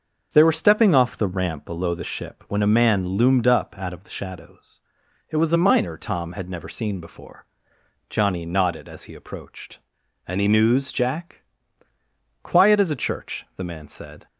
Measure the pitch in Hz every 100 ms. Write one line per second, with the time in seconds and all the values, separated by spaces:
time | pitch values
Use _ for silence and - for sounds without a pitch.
0 | _ _ _ 147 160 - 202 214 214 143
1 | 123 - 98 92 90 76 - 85 87 85
2 | - - 82 - - 104 104 110 117 101
3 | 90 98 123 131 117 120 - - 92 90
4 | - - 95 90 78 - - - _ _
5 | _ _ _ 156 160 170 185 254 92 80
6 | - 90 85 85 90 90 85 - 107 98
7 | 85 - 71 - _ _ _ _ _ _
8 | _ - 104 90 85 95 90 82 76 82
9 | - 78 - 90 73 - - - _ _
10 | _ _ - 92 101 107 113 127 135 -
11 | 123 160 - - _ _ _ _ _ _
12 | _ _ _ _ - 175 208 208 185 143
13 | - 78 - - - - 92 80 76 -
14 | 76 76 -